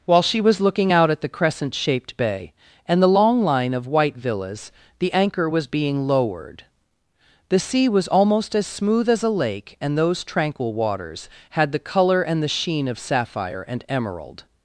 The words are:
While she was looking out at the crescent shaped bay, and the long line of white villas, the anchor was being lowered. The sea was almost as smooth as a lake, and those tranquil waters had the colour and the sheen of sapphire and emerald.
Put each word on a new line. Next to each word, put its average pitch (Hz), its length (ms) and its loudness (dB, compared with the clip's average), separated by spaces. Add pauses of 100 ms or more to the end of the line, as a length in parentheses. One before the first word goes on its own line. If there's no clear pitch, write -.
While 175 180 6
she 226 180 -2
was 208 200 4
looking 196 320 2
out 165 200 4
at 151 100 -2
the 143 80 -6
crescent 156 460 -2
shaped - 400 -4
bay, 98 380 -4 (340)
and 175 160 2
the 185 60 6
long 214 340 4
line 127 300 0
of 123 140 -4
white 147 300 0
villas, 107 540 -6 (280)
the 180 140 -2
anchor 185 360 0
was 160 200 -2
being 143 400 -2
lowered. 101 560 -2 (840)
The 185 100 4
sea 262 300 2
was 196 180 2
almost 208 480 2
as 208 120 0
smooth 220 420 0
as 226 140 2
a 226 60 0
lake, 120 520 -4
and 147 160 -2
those 170 260 0
tranquil 143 500 -4
waters 98 560 -4 (200)
had 151 220 0
the 147 80 -2
colour 185 420 2
and 160 220 -2
the 151 40 -2
sheen 147 400 -2
of 120 120 -6
sapphire 101 600 -4
and 117 260 -8
emerald. 90 560 -6 (200)